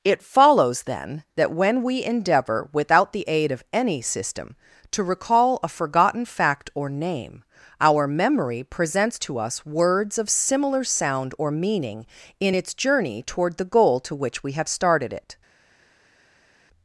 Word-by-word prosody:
It 195 -1 +2
follows, 195 - +5
then, 140 +3 -9
that - - +1
when 200 +9 +1
we 255 0 -2
endeavor, 170 - 0
without 165 +5 +4
the 205 - -5
aid 155 -2 0
of 130 -2 -7
any 215 - -1
system, 115 - -5 0.3
to 210 - -2
recall 230 +7 +2
a 165 - -3
forgotten 170 +9 +1
fact 145 -10 -1
or 145 -1 -5
name, 145 -3 -7 0.4
our 150 -1 +4
memory 150 - 0
presents 190 - -1
to - - -5
us 110 +2 -5
words 180 +7 0
of 225 -2 -2
similar 270 +3 +2
sound 135 - -1
or 150 0 -3
meaning 150 - -4 0.3
in 195 -1 +1
its 180 -2 -3
journey 265 - 0
toward 175 +3 -3
the 190 - -4
goal 185 - +4
to 155 +4 -9
which 135 -4 -5
we 140 -1 -7
have 155 0 -4
started 160 - +1
it. - - -13
170 Hz, 155 wpm, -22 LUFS, 140-210 Hz, 0.4 s, follows